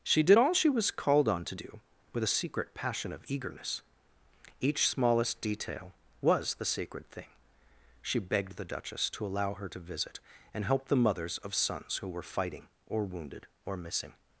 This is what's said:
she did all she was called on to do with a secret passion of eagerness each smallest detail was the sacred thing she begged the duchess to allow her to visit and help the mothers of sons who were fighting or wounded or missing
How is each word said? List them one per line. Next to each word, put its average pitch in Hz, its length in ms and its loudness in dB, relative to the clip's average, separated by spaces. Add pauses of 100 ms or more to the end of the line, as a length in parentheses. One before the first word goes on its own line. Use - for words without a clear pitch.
she - 200 4
did 190 160 10
all 277 160 6
she 330 160 4
was 254 220 2
called 143 380 6
on 87 160 2
to - 100 -6
do - 280 -10 (320)
with 117 100 0
a 107 100 0
secret - 420 -2
passion 107 380 -4
of 78 160 -10
eagerness - 520 -6 (800)
each 143 280 0
smallest 120 520 2
detail 92 540 -6 (260)
was 139 360 0
the 104 100 -6
sacred - 440 -6
thing - 180 -14 (720)
she - 160 -2
begged 95 400 -2
the 90 120 -10
duchess - 380 -4
to - 160 -6
allow 98 300 -2
her 98 160 -8
to - 80 -12
visit 85 420 -8 (320)
and 107 140 -4
help 131 220 0
the 131 140 4
mothers 87 360 0
of 101 160 -8
sons - 440 -4
who 101 120 -6
were 85 120 -6
fighting 87 460 -4 (180)
or 107 180 -2
wounded 80 420 -8 (180)
or 98 140 -4
missing 82 340 -8 (280)